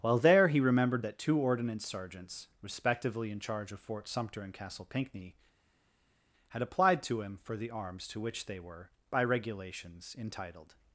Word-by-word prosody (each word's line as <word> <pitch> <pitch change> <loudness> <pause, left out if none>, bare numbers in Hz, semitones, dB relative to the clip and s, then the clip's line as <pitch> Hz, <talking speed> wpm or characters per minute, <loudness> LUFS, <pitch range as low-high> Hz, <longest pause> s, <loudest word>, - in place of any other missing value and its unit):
While 115 +1 +4
there 185 +9 +9
he 150 -4 +4
remembered 125 -1 +4
that 110 -2 -7
two 155 0 +2
ordnance 120 -5 0
sergeants, 90 -2 -9
respectively 120 -2 -2
in 105 -1 -9
charge 105 -1 -6
of 100 - -14
Fort 105 +1 -9
Sumter 110 -3 -5
and 95 -1 -12
Castle 95 -2 -11
Pinckney, 100 -5 -7 1.1
had 115 +2 -4
applied 185 +3 +4
to 120 -3 -2
him 100 -1 -10
for 115 - -7
the 115 +2 -7
arms 95 -5 -9
to - - -8
which 115 +1 -5
they 100 -3 -8
were 90 0 -16 0.2
by 125 -2 +3
regulations 95 -7 -4
entitled. 95 -8 -11
110 Hz, 170 wpm, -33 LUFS, 95-125 Hz, 1.1 s, there